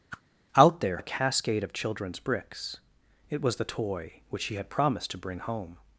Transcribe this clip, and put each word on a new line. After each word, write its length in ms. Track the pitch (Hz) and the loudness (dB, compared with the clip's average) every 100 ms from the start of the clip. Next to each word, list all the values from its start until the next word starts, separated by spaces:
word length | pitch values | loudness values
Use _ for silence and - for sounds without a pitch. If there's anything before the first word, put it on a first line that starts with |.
| _ - _ _ _ - | _ -20 _ _ _ 8
Out 240 | 156 165 | 8 8
there 180 | 101 85 | -2 -2
a 60 | |
cascade 600 | - - 131 - - 107 | -6 -2 0 0 0 0
of 120 | 95 | -2
children's 440 | - 113 107 95 87 | -4 -4 -4 -6 -6
bricks. 600 | - 117 - - - - _ _ _ _ _ | -2 -2 -4 -14 -12 -14 _ _ _ _ _
It 140 | 151 | -2
was 140 | 139 - | 0 0
the 80 | |
toy 580 | - - 107 92 82 - _ | -4 -4 -4 -4 -6 -16 _
which 160 | 101 - | -6 -4
he 80 | |
had 160 | 101 101 | -6 -4
promised 400 | - 143 101 - | 0 2 0 -6
to 80 | 95 | -8
bring 220 | 95 90 | -8 -8
home. 360 | - 113 85 87 - | -6 -6 -8 -14 -20